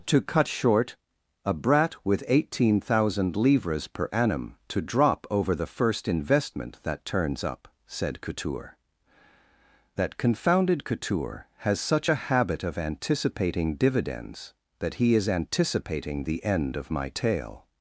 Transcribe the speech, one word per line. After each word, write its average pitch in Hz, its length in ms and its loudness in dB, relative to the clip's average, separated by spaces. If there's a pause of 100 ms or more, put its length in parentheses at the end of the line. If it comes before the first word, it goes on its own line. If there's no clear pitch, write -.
"To 143 140 4
cut - 280 2
short, 117 480 2 (480)
a 98 80 0
brat 143 520 2
with 101 220 0
eighteen 123 540 4
thousand 101 560 2
livres 98 500 2
per - 280 -6
annum 85 420 0 (140)
to 101 100 -2
drop 123 500 0
over 95 240 0
the 78 120 -2
first - 420 -2
investment 78 760 0
that 76 220 -6
turns 78 380 -2
up," 69 240 -8 (180)
said - 360 -6
Couture. - 560 -8 (1200)
"That 90 220 -2
confounded 170 680 2
Couture 78 640 -4 (100)
has 101 220 0
such 156 300 0
a 151 220 0
habit 123 320 2
of 87 160 -4
anticipating 82 1000 -2
dividends, 69 800 -2 (260)
that 85 160 -4
he 117 200 4
is 101 120 2
anticipating 80 960 -2
the 80 200 -4
end 78 320 0
of 69 160 -6
my 69 180 -2
tale. 69 560 -4 (140)